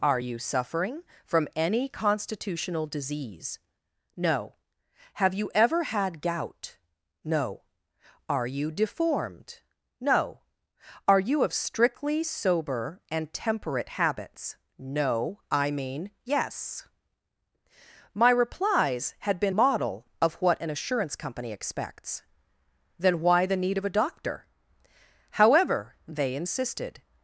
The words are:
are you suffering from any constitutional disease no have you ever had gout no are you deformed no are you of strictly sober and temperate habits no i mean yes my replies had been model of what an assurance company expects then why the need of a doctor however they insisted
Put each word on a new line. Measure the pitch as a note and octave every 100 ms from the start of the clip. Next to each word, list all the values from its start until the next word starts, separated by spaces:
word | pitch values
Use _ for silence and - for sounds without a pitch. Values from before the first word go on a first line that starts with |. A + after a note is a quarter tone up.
are | D3 B2+
you | B2+ A#2
suffering | - C3+ B2 E3 G3 D4+ - - _
from | E3 D3+
any | - E3 A3 C4+
constitutional | - G#3 G#3 - G#3+ - E3+ - E3 D#3
disease | D3 C3+ D3 B2 F2+ - - _ _ _ _ _ -
no | F3 C3+ G#2+ _ _ _ _ _ -
have | - F#3+
you | F#3+ G#3+
ever | G3+ A#3 E4
had | D4+ G#3+ G3 D#3+
gout | E3+ E3+ A#2 - - - _ _ _ _
no | D#3 D#3 A#2+ F#2+ _ _ _ _ - _ -
are | C#3 A#2+
you | C#3 D3+
deformed | D#3+ G#3 - E4 B3 A2+ E2 - - _ _ _ _
no | C4 A#3 F#2+ - _ _ _ _ - - -
are | G3
you | F#3+ D4+
of | G3+
strictly | - - - A#3+ - D4 D#4
sober | D#4+ - F#3+ F3 D3 B2 A#2+ F3+ _
and | D#3+ D#3
temperate | - A3+ A3 - C3 -
habits | - E3 C#3 G2+ - - - _ -
no | C3 C#3+ C#3 A#2 C3+ G#3 _
i | D3 C#3+
mean | D3 C3 C3+ G3 _
yes | - C#4 C3 - - - - _ _ _ _ _ _ _ _ _ - - -
my | G3+ A#3+
replies | B3 A#3+ - G4 F4 D3+ B2 - -
had | - F3+
been | G3
model | F#3+ C4 A3+ B2 G2 _ _
of | E3 -
what | F3+ D#3+
an | D#3+
assurance | D3 - B3 D#3+
company | - C#3+ B2 A#2+
expects | G#2 - - A#2+ - - - _ _ _ _ _ _ _ _
then | F#3 F3
why | E3+ F3
the | F3+ F#3+
need | F#3 F#3+
of |
a | G3 G3
doctor | D4 - - D#2 _ _ _ _ _ _ _ _ _
however | - A3 D4 D#4+ C3 G#2 _ -
they | D3 C3+
insisted | C3 F3 - B3+ - G#2+ - _ _